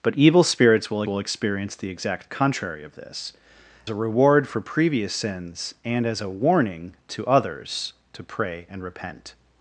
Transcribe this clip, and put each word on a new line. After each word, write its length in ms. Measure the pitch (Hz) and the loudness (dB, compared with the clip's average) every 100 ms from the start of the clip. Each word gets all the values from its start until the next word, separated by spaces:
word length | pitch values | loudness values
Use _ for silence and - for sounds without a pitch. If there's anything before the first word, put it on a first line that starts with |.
But 140 | 120 139 | -2 6
evil 260 | 151 175 | 8 8
spirits 460 | 165 - 120 110 - | 4 6 6 6 2
will 140 | 104 | -4
will 140 | 107 98 | -2 -2
experience 560 | 98 - 110 98 98 | -4 -4 -4 -2 -6
the 160 | - 98 | -8 -10
exact 380 | 85 110 90 - | -6 -6 -6 -10
contrary 540 | - 139 135 92 76 | -2 -2 -2 -8 -10
of 120 | 76 | -14
this, 380 | - - - - _ _ _ _ _ - | -16 -16 -14 -14 _ _ _ _ _ -10
a 40 | |
reward 540 | 104 113 113 139 147 135 | -4 0 6 6 6 4
for 120 | 113 | -6
previous 540 | - - 165 135 101 | -4 -2 0 0 -4
sins 600 | - 107 92 87 82 - - 117 | -4 -6 -6 -10 -12 -14 -10 -4
and 200 | 120 117 | -2 -2
as 160 | 107 | -4
a 80 | 101 | -8
warning 640 | 95 139 180 110 82 87 - _ | -2 2 2 0 -4 -14 -16 _
to 160 | - 107 | -8 2
others 680 | 131 98 71 - - - _ _ | 2 2 -10 -12 -10 -10 _ _
to 100 | - | -18
pray 420 | 92 - 101 85 87 | -12 -6 -6 -6 -12
and 120 | 95 | -12
repent. 520 | 92 - 90 - - _ _ _ | -12 -10 -14 -14 -20 _ _ _